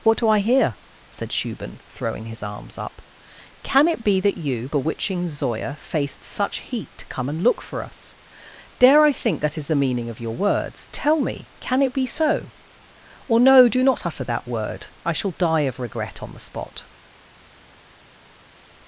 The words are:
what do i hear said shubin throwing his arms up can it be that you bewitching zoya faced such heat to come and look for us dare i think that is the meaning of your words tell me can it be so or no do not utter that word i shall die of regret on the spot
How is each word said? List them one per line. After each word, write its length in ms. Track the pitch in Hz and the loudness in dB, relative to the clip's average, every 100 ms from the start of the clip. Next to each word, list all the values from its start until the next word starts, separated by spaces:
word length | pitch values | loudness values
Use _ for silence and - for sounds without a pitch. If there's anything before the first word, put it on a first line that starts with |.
what 140 | 220 220 | 2 2
do 100 | 220 | 2
i 120 | 214 | 2
hear 380 | 202 262 156 - - - - | 4 2 2 -2 -20 -20 -16
said 220 | - 113 | -8 -4
shubin 480 | - 117 110 117 117 - | -4 -4 -6 -8 -10 -18
throwing 380 | - 120 - | -6 -4 -4
his 160 | 113 113 | -6 -6
arms 380 | 104 107 113 - | -6 -8 -8 -8
up 240 | 107 - - - - - - - | -8 -10 -20 -20 -20 -20 -20 -16
can 260 | - 269 320 | 0 2 2
it 160 | 320 | 2
be 160 | 214 190 | 0 2
that 160 | 202 | 0
you 320 | 170 147 120 123 | 0 -2 -2 -2
bewitching 600 | 143 139 - - 180 175 | -2 -2 -4 -4 -4 -2
zoya 480 | 147 131 110 110 147 | -2 -2 -2 -4 -8
faced 460 | - 156 143 - | -4 -2 -2 -2
such 360 | - - 196 - | -2 -2 -2 -4
heat 360 | - 240 147 - | -6 -6 -6 -12
to 80 | - | -10
come 220 | - 127 | -4 -4
and 140 | 160 | 2
look 180 | 208 - | 0 0
for 240 | - 127 | -6 -8
us 320 | - - - - - - - - - - | -6 -8 -8 -10 -20 -20 -20 -20 -20 4
dare 240 | 254 294 | 6 8
i 100 | 302 | 4
think 300 | - 233 160 | 2 -2 0
that 160 | 151 - | -2 -2
is 80 | 147 | 0
the 100 | 147 | 0
meaning 320 | 135 123 117 | 2 0 -4
of 120 | 113 | -6
your 140 | 113 | -6
words 540 | 120 196 123 107 - - | -2 0 0 -2 -10 -8
tell 280 | - 285 320 | -2 0 2
me 300 | 180 - - - | 0 -4 -12 -16
can 220 | - 262 | -4 0
it 100 | 269 | 2
be 140 | 262 262 | 0 -2
so 440 | - 311 175 - - - - - - - - - | 2 2 0 -4 -18 -20 -20 -20 -20 -20 -20 0
or 100 | 233 | 4
no 300 | 254 269 247 | 8 8 8
do 160 | 247 | 6
not 220 | 262 220 170 | 2 2 -4
utter 180 | - | -4
that 240 | 120 117 - | -2 -4 -2
word 380 | 117 107 101 - - | -4 -4 -6 -12 -8
i 80 | 175 | -4
shall 200 | 160 196 | -2 -2
die 360 | - 170 160 143 | 0 0 2 0
of 100 | - | -2
regret 440 | 120 117 107 - | -6 -4 -6 -6
on 100 | 113 | -10
the 80 | 107 | -4
spot 460 | - - - - - - - - - - - - - - - - - - - - - - - - | -4 -4 -8 -12 -16 -20 -20 -20 -20 -20 -20 -20 -20 -20 -20 -20 -20 -20 -20 -20 -20 -20 -20 -20